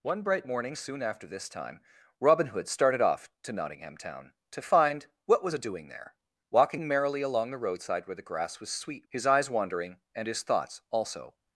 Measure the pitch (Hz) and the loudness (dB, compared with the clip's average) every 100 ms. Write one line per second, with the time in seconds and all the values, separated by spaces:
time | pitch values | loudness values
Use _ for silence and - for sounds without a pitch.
0 | 135 196 202 190 131 123 120 147 - 139 | -2 -2 0 -2 0 -2 -2 -8 -8 -4
1 | 117 107 80 95 - - 62 - _ _ | -4 -4 -8 -10 -8 -8 -8 -10 _ _
2 | _ _ 135 160 147 101 - - 135 127 | _ _ 6 6 4 -2 -4 2 4 6
3 | 104 69 - _ - 101 76 73 78 78 | 4 4 -6 _ -8 -6 -6 -8 -14 -12
4 | 85 67 67 _ _ - - 175 147 147 | -12 -12 -16 _ _ -12 4 6 6 0
5 | - _ - 233 185 151 117 90 73 - | -10 _ 2 4 4 -4 -4 -8 -12 -16
6 | - _ _ _ _ 117 135 160 156 139 | -18 _ _ _ _ 6 6 2 0 0
7 | 143 143 139 120 117 135 107 90 - 90 | 0 -2 0 0 -2 -4 -4 -4 -4 -4
8 | 92 92 - 82 82 - 104 - - 143 | -4 -12 -8 -4 -4 -6 -10 -10 -10 -12
9 | _ 127 131 139 135 117 95 90 87 90 | _ -2 2 2 2 -2 -2 -4 -6 -12
10 | _ 113 110 110 - 104 65 - _ 113 | _ -8 -6 -6 0 0 -2 -14 _ -4
11 | 107 80 64 _ _ | -4 -8 -14 _ _